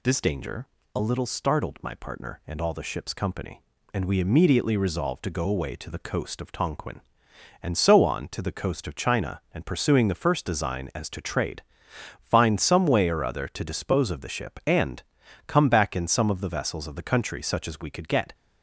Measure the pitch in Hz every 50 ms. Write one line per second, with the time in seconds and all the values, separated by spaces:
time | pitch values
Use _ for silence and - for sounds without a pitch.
0 | _ 123 131 - - 90 71 - - - - - 135 _ _ _ _ _ _ 135
1 | 107 110 123 123 127 - - - - 139 147 151 113 78 69 - - - - _
2 | - - 58 - - 57 - - _ - 78 76 85 82 78 78 76 - - 87
3 | - - - - 104 95 - - - - - - _ _ _ _ _ _ - 101
4 | 92 90 98 92 90 92 113 151 185 160 135 120 - - 110 101 98 92 80 85
5 | 71 67 65 - - 95 82 87 85 95 104 92 78 67 60 - - - 73 85
6 | _ - - 87 - - - - - - - - 92 82 76 - - - - -
7 | _ _ _ _ _ _ _ - - - - _ - 87 85 - - 196 214 190
8 | 104 78 57 52 67 - - - 92 90 - - - 95 82 - - 90 - -
9 | - 123 120 117 85 - - - _ _ - 85 - - 117 - - - 143 131
10 | 117 101 87 - - 170 180 - - - 85 71 76 65 65 65 67 65 _ 78
11 | 76 - - - - - - 131 110 64 - - - _ _ _ _ _ - -
12 | - - - _ _ _ - 117 117 113 107 101 - - 180 185 190 160 127 107
13 | 92 85 85 80 67 62 - 69 69 - _ - - 76 78 - - - 135 139
14 | 135 98 82 69 - - - - - - _ - _ 147 175 170 92 69 - -
15 | _ _ _ _ _ - - - _ - - 151 151 127 123 110 101 - - 92
16 | 85 82 - - 113 107 101 90 98 87 85 73 69 - - 80 76 82 71 78
17 | - - - 120 117 - - 69 - - - 87 - - 78 - 82 76 - -
18 | 82 - 147 127 - - - _ _ _ _ _